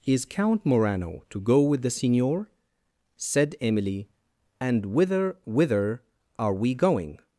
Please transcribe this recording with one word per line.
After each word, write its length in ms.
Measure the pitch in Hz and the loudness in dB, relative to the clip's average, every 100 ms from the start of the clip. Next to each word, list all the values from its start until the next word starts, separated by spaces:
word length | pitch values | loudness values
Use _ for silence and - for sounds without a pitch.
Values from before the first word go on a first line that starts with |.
"Is 220 | - 131 | 0 -2
Count 400 | - - 214 220 | -2 -2 0 0
Morano 600 | 147 120 107 98 85 78 _ | 2 2 2 0 -4 -10 _
to 120 | 101 | -6
go 180 | 101 135 | 2 4
with 220 | 143 143 | 4 0
the 80 | 123 | -2
Signor?" 600 | - 127 123 127 170 214 _ _ _ _ _ _ _ | -2 0 2 2 -2 -6 _ _ _ _ _ _ _
said 360 | - 143 147 - | -2 0 0 0
Emily, 480 | 117 107 98 98 101 _ _ _ _ _ | 0 0 0 -4 -8 _ _ _ _ _
"and 280 | 127 120 98 | -2 0 0
whither 500 | 117 185 190 190 185 | 0 0 0 -2 -6
whither 600 | - 117 160 104 101 120 _ _ _ - | -4 0 2 2 0 -4 _ _ _ -4
are 160 | 107 | -2
we 200 | 95 120 | 0 -2
going?" 440 | 127 180 127 78 73 _ | 2 0 0 -4 -14 _